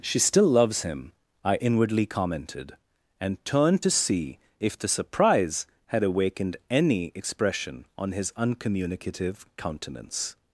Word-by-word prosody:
"She -, -, -1 dB
still 200 Hz, +2 st, +7 dB
loves 120 Hz, -, +4 dB
him," 70 Hz, -8 st, -8 dB, 0.3 s
I 100 Hz, 0 st, +2 dB
inwardly 115 Hz, -3 st, +2 dB
commented 90 Hz, -8 st, -6 dB, 0.4 s
and 95 Hz, 0 st, -5 dB
turned 160 Hz, +7 st, +3 dB
to 190 Hz, -, +2 dB
see 80 Hz, -, +1 dB, 0.2 s
if -, -, -2 dB
the -, -, -5 dB
surprise 80 Hz, -4 st, +3 dB, 0.2 s
had 115 Hz, -2 st, 0 dB
awakened 95 Hz, -1 st, -1 dB
any 125 Hz, -, +2 dB
expression 60 Hz, -2 st, -3 dB
on 95 Hz, 0 st, -4 dB
his 95 Hz, -1 st, -4 dB
uncommunicative 100 Hz, -3 st, -4 dB
countenance. 75 Hz, -7 st, -6 dB
95 Hz, 125 wpm, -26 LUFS, 90-115 Hz, 0.4 s, still